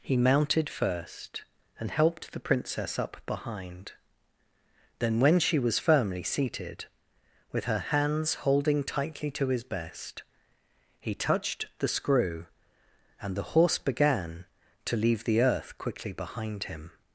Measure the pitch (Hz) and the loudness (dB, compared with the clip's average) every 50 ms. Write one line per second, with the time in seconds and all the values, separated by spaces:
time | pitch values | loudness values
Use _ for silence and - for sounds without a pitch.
0 | - - 139 123 123 127 135 147 151 - - 165 156 - - - 120 98 90 85 | 0 2 2 4 6 6 6 4 4 2 2 0 0 -2 -2 -2 0 0 0 -2
1 | 85 - - - - - - - - _ _ _ _ _ _ - 117 107 - - | -6 -10 -14 -16 -16 -14 -14 -16 -16 _ _ _ _ _ _ -6 -6 -4 2 2
2 | 156 165 175 - - - - 127 _ - 143 127 - - - - 117 - - - | 2 2 2 -2 -16 -12 -12 -12 _ 0 0 0 0 -6 -6 -6 -6 -4 -4 -4
3 | 113 - - - - - 113 - - 123 110 98 92 90 90 90 98 - - _ | -4 -4 -8 -14 -6 -6 -6 -6 -6 -8 -8 -8 -8 -10 -12 -12 -16 -16 -18 _
4 | _ _ _ _ _ _ _ _ _ _ _ _ _ _ _ _ _ _ _ _ | _ _ _ _ _ _ _ _ _ _ _ _ _ _ _ _ _ _ _ _
5 | 117 117 113 113 127 147 175 180 - - - 143 120 120 110 - - - 160 143 | -2 0 2 4 4 6 6 4 2 2 0 2 2 2 0 2 4 4 4 4
6 | 113 98 90 90 87 - - - 139 123 - - 87 85 85 - - _ _ _ | 4 0 -2 -4 -4 -4 -2 0 -2 -2 -2 -6 -8 -10 -10 -12 -16 _ _ _
7 | _ _ _ _ _ _ _ _ _ _ - 117 - - 110 101 87 - - 147 | _ _ _ _ _ _ _ _ _ _ -4 -2 0 0 -2 -2 0 0 0 2
8 | 143 147 151 156 156 151 - - - 139 139 143 143 156 147 147 139 - - 143 | 2 2 0 0 -2 -2 -4 0 2 4 4 4 4 2 2 2 0 -2 -2 -2
9 | 139 160 156 - 156 147 - - 139 131 131 120 107 _ 107 87 82 85 - - | -2 -2 -6 -6 -6 -6 -2 -2 0 0 0 -2 -2 _ -6 -6 -6 -8 -10 -12
10 | - - - - - _ _ _ _ _ _ _ _ _ _ _ _ _ _ _ | -14 -14 -14 -16 -20 _ _ _ _ _ _ _ _ _ _ _ _ _ _ _
11 | - 117 101 - - - 165 196 - - - _ - - _ _ - 127 - - | -6 -6 -4 -2 0 0 0 0 0 -6 -8 _ -10 -12 _ _ -2 -2 -2 -4
12 | - - 139 127 101 87 82 82 82 _ _ _ _ _ _ _ _ _ _ _ | 0 2 4 4 4 2 -2 -6 -10 _ _ _ _ _ _ _ _ _ _ _
13 | _ _ _ _ - 98 95 98 90 - - 160 170 170 - - _ 143 120 - | _ _ _ _ -6 -4 -4 -4 -4 2 4 4 4 4 2 0 _ -2 2 4
14 | 147 151 135 101 87 82 82 82 85 _ _ _ _ _ _ _ _ - 123 110 | 4 4 4 2 -2 -6 -8 -10 -12 _ _ _ _ _ _ _ _ -2 0 2
15 | 107 120 117 107 - - 107 110 123 131 101 80 - - - _ - - - - | 4 2 2 2 0 2 2 4 4 4 2 0 -4 -10 -14 _ -6 -6 -6 -6
16 | - 107 92 - 90 82 - 117 110 110 107 101 - - 85 78 76 85 - _ | -8 -8 -6 -6 -8 -6 -6 -6 -6 -6 -6 -6 -8 -8 -8 -10 -10 -14 -18 _
17 | _ _ | _ _